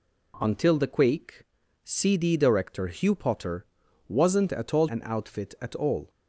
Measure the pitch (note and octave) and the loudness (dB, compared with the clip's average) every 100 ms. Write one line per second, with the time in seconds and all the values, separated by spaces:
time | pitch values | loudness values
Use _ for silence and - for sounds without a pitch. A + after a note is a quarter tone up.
0 | _ _ _ - A2 G#2 E3+ D#3 C3+ - | _ _ _ -4 -2 2 2 2 0 2
1 | B2 D3 - - _ _ _ _ - - | 2 2 -8 -20 _ _ _ _ -10 -2
2 | G3 G3 E3+ E3 C#3 G#2 F#2 - F#2 F2 | 0 2 0 2 4 4 0 -6 -6 -2
3 | F#3+ G3+ C3 G#2+ F#2 E2+ - _ _ _ | 0 0 -2 -4 -4 -6 -10 _ _ _
4 | - A2 F3+ G3 G3 F2 A#2 D3+ D#3+ - | -4 2 2 2 0 -2 -2 0 0 -2
5 | - A2 - - G2+ - A#2+ - D3 F#2+ | -4 -6 -4 -10 -10 -10 -12 -4 -2 -2
6 | C#2+ _ | -6 _